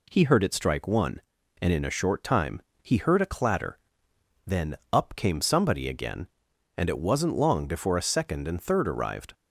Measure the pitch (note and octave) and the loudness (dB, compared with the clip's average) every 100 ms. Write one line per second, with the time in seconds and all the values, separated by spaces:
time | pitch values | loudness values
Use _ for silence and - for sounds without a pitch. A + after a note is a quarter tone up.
0 | _ G3 D3 B2+ F#2 - F#2+ D2 - A2 | _ 4 6 6 4 0 0 0 0 0
1 | C#2+ - _ _ _ _ F2+ E2 C#2+ - | 0 -4 _ _ _ _ 0 2 0 -2
2 | F#2 G2 - A#2+ C#2+ - _ _ - A#2 | -2 -2 0 0 0 -6 _ _ 0 0
3 | - F#3+ F#3+ - A#2+ F2+ G1+ - _ _ | 2 2 0 -2 0 0 -4 -12 _ _
4 | _ _ _ _ - F#2 D#2 - _ C3 | _ _ _ _ -4 -2 -2 -6 _ 0
5 | - - G#2 D#2 - D#3+ G3 D2+ C2 B1+ | 0 -4 -2 0 0 2 2 -2 -4 -6
6 | A#1+ G1+ F2+ _ _ _ _ - E2+ C#2 | -8 -8 -12 _ _ _ _ -4 -2 0
7 | E2+ C#3 E3 E2 D#3 F2+ C#2+ E2 F#2+ F2+ | 0 0 0 2 2 2 -2 -4 0 0
8 | - - D#3+ D2 C#2+ F2 - F#2+ A2 B1 | 0 -2 -2 -6 -4 -6 -2 -2 0 -2
9 | G#1+ G1+ - - _ | -4 -6 -12 -20 _